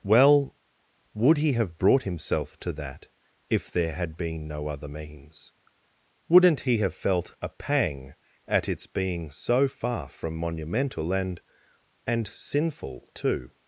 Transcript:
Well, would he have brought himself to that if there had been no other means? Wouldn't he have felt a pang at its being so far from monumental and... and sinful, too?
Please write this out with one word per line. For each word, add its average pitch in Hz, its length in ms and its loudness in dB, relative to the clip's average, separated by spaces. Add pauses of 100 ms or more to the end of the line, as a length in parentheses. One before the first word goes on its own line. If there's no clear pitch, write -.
Well, 139 520 4 (580)
would 127 240 4
he 147 160 2
have 104 240 0
brought 110 260 4
himself 82 580 -2
to 87 120 -4
that 69 340 -8 (420)
if - 220 -2
there 82 220 0
had 80 240 -4
been 82 300 -4
no 76 200 -6
other 73 200 -6
means? 76 680 -12 (760)
Wouldn't 170 320 6
he 120 180 0
have 98 160 0
felt 92 460 -2
a - 80 -6
pang 73 680 -4 (320)
at 101 220 0
its 87 180 -4
being 90 440 -4
so 127 380 0
far 110 400 -4
from 80 280 -6
monumental 82 760 -2
and... 95 280 -2 (680)
and 117 200 0
sinful, - 880 -4
too? 73 360 -2 (160)